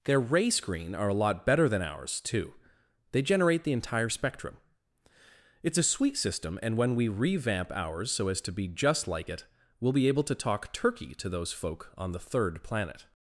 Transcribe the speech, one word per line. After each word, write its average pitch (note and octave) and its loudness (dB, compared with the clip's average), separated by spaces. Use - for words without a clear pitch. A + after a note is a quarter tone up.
Their C#3 4
ray D#3+ 2
screen F2 -2
are G2 0
a G2+ 2
lot G#2 2
better D3 6
than G#2 2
ours, D2 -6
too - -4
they C3 2
generate E3+ 4
the D3 0
entire A#2 0
spectrum. - -6
It's E3 0
a E3 4
sweet C#4 0
system F2+ -4
and A2 0
when A#2+ 4
we A#2 2
revamp A2 0
ours F2 -4
so G2 0
as F#2 -2
to F#2+ -6
be F#2+ -4
just C#3 0
like E2 -4
it, E2 -10
we'll B2+ 2
be C3+ 4
able C#3 4
to C#3+ -2
talk - -4
turkey A#3 -2
to - -6
those F2 -4
folk - -8
on F2+ -6
the F2 -6
third F#2 -2
planet." G2+ -6